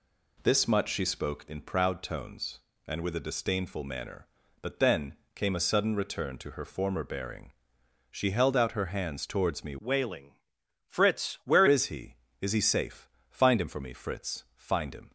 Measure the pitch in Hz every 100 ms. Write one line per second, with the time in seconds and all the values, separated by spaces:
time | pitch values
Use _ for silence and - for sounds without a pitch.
0 | _ _ _ _ 120 131 - 107 - -
1 | 92 - 76 73 - 76 - 92 92 90
2 | - 78 53 50 - - _ _ - 80
3 | 85 82 73 - - 92 90 80 69 64
4 | 57 50 - _ _ _ 90 - 131 104
5 | 107 - _ - 101 92 - 107 107 104
6 | 98 - 73 64 - - 73 - 98 92
7 | 73 69 62 50 50 _ _ _ _ _
8 | _ - 101 104 131 127 117 110 90 98
9 | 87 71 - 101 90 78 76 69 110 135
10 | 120 80 69 _ _ _ _ _ _ -
11 | 196 - - - - 165 190 139 - 73
12 | 55 - _ _ 98 110 - 95 60 -
13 | - _ _ - 127 117 85 76 65 62
14 | - 65 - - _ _ - 90 73 52
15 | -